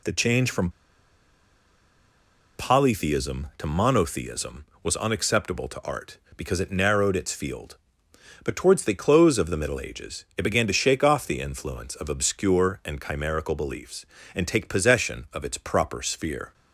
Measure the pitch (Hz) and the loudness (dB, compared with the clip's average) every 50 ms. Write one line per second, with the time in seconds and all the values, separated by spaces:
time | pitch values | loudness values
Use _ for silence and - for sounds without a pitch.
0 | _ - 87 - - 120 120 127 127 120 - - 92 85 - _ _ _ _ _ | _ -4 -2 0 0 2 2 2 2 0 0 -2 -2 -2 -4 _ _ _ _ _
1 | _ _ _ _ _ _ _ _ _ _ _ _ _ _ _ _ _ _ _ _ | _ _ _ _ _ _ _ _ _ _ _ _ _ _ _ _ _ _ _ _
2 | _ _ _ _ _ _ _ _ _ _ _ - - - 127 139 143 131 110 - | _ _ _ _ _ _ _ _ _ _ _ -12 2 4 4 4 4 2 0 0
3 | - 76 73 69 67 71 65 67 69 69 _ - - 76 76 87 107 127 135 107 | -2 -2 -2 -2 -2 -4 -6 -8 -8 -10 _ -8 -6 -4 0 2 2 2 2 2
4 | 85 - - 67 62 - 58 - - - - - - _ _ _ _ - - - | 0 0 -4 -10 -10 -8 -8 -10 -10 -10 -12 -16 -20 _ _ _ _ -6 -4 -2
5 | - 110 113 - - - - 107 - - - 60 64 64 - - - - 67 57 | -2 -4 -2 -2 0 0 0 0 0 -2 -6 -6 -6 -8 -10 -8 -8 -6 -8 -8
6 | - - - _ _ _ - - 82 - 95 87 92 - 95 92 95 101 107 101 | -10 -14 -20 _ _ _ -12 -12 -4 -4 -2 -2 -2 -2 -2 0 2 2 4 4
7 | 101 101 92 92 - - - - - 67 64 57 60 - - _ _ _ _ _ | 2 2 2 0 -2 -4 -8 -6 -8 -8 -8 -10 -12 -16 -20 _ _ _ _ _
8 | _ _ - _ - - - - - - 107 - - 185 196 - - - 98 - | _ _ -20 _ -20 -20 -20 -6 -6 -6 -4 2 6 6 6 6 4 -2 -2 0
9 | - - 147 160 170 165 135 104 85 80 85 78 73 71 71 65 - 50 - - | 4 6 8 10 8 8 6 4 0 0 0 -2 -2 -4 -4 -6 -8 -10 -12 -14
10 | - - - - - _ _ - 87 110 101 120 113 101 95 - - 135 135 131 | -14 -14 -14 -16 -18 _ _ -4 -2 0 2 2 2 2 0 2 4 4 4 6
11 | - 147 151 131 - - 76 64 65 71 65 - - 67 64 58 58 - - - | 4 4 4 2 0 -6 -6 -6 -4 -6 -8 -8 -8 -8 -10 -10 -12 -14 -12 -10
12 | 76 71 73 67 - - - - - 95 92 90 92 92 98 - _ - 76 69 | -6 -6 -4 -2 -2 -2 -2 0 2 4 4 6 4 2 0 -4 _ -10 -10 -8
13 | - - 78 71 73 78 78 80 76 - 78 73 76 69 62 - - - - - | -8 -6 -6 -4 -4 -2 -4 -4 -2 -4 -4 -4 -4 -6 -6 -10 -10 -14 -16 -16
14 | - _ - - - - - 98 90 - - 110 - - - 101 90 120 127 110 | -16 _ -20 -20 -20 -8 -6 -4 -4 0 -2 -2 -2 0 -2 2 4 4 4 4
15 | - - 60 60 62 - - 76 71 71 - - _ - - 92 78 - - 60 | 2 -4 -6 -10 -14 -12 -12 -8 -8 -8 -10 -10 _ 0 0 0 0 0 -4 -8
16 | - - - - - 80 69 60 50 - _ _ _ _ | -6 -6 -6 -4 -6 -6 -6 -6 -10 -12 _ _ _ _